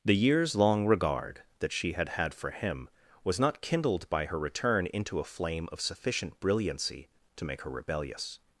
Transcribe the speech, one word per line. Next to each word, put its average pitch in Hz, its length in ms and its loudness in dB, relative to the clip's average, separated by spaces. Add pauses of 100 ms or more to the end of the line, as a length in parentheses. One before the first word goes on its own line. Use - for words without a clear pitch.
The 104 120 6
years 143 400 4
long 104 320 6
regard 78 560 2 (160)
that - 120 -2
she - 200 -2
had 82 180 -2
had 80 240 -2
for - 160 -6
him 71 400 -6 (340)
was 92 160 0
not 143 220 0
kindled 147 480 -2
by 78 160 0
her 80 140 -6
return 90 480 0
into 101 320 -4
a - 40 -2
flame 82 480 -4
of - 80 -10
sufficient - 600 -4
brilliancy 92 680 0 (280)
to - 100 -6
make 67 160 -6
her - 80 -8
rebellious. 69 720 -6 (200)